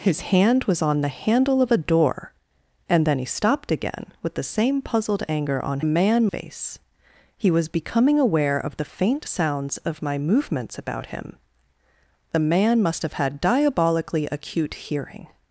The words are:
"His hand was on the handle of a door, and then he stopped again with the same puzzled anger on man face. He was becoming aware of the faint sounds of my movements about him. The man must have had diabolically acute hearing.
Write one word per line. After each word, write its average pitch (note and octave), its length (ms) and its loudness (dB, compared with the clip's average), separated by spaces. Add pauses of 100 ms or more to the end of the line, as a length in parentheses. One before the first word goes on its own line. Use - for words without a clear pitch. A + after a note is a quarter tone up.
"His E3+ 200 0
hand A3 420 4
was F3 180 0
on D3+ 200 2
the C#3+ 80 0
handle C4 520 2
of B3 100 2
a A#3 60 6
door, D#3+ 560 0 (560)
and E3 160 4
then D3 140 2
he C3 60 -4
stopped - 460 -2
again - 360 -4 (160)
with E3 100 -4
the - 80 -4
same C4 400 0
puzzled G#3+ 480 -2
anger D3 340 -2
on C#3 220 -4
man G3+ 420 2
face. - 520 -8 (580)
He - 120 2
was E3 200 2
becoming B3+ 500 2
aware D3+ 400 2
of - 160 -6
the - 80 -6
faint A#3 420 -2
sounds C#3+ 540 -2
of D#3+ 240 -6
my C#3+ 160 -2
movements D3 580 0
about A#2+ 300 -8
him. - 320 -10 (960)
The D#3+ 80 0
man G3+ 420 2
must E3 200 -2
have D#3 100 -4
had C#3 260 -2
diabolically E3+ 920 2
acute - 460 -4
hearing. - 540 -8 (220)